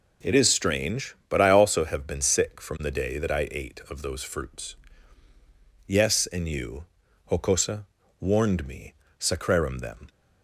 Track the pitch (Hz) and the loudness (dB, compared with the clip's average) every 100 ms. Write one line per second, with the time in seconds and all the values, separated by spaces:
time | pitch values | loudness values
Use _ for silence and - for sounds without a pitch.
0 | _ _ 90 131 123 - 92 69 71 123 | _ _ 2 4 4 2 0 -2 -4 -6
1 | - - _ 85 98 98 104 - 78 76 | -8 -16 _ 4 8 8 6 2 -2 -4
2 | 69 69 - - - - - 76 73 69 | -6 -4 0 2 0 -4 -12 -6 -4 -4
3 | 64 71 73 76 78 71 67 - - 71 | -6 -4 -4 -2 -4 -6 -12 -16 -16 -12
4 | 69 65 - - 67 - - - - - | -10 -10 -8 -10 -10 -14 -16 -16 -20 -20
5 | - - _ - _ _ _ _ - 98 | -20 -20 _ -20 _ _ _ _ 0 2
6 | 110 - - 87 85 71 57 65 - _ | 4 2 -2 -4 -4 -6 -6 -12 -16 _
7 | _ _ _ 87 - 92 - 107 104 _ | _ _ _ -2 2 2 0 -4 -12 _
8 | _ _ 90 104 113 90 65 64 52 _ | _ _ 2 2 4 0 -2 -12 -18 _
9 | _ _ - 85 - 90 71 64 60 - | _ _ -4 -4 2 2 2 -4 -10 -12
10 | - _ _ _ | -20 _ _ _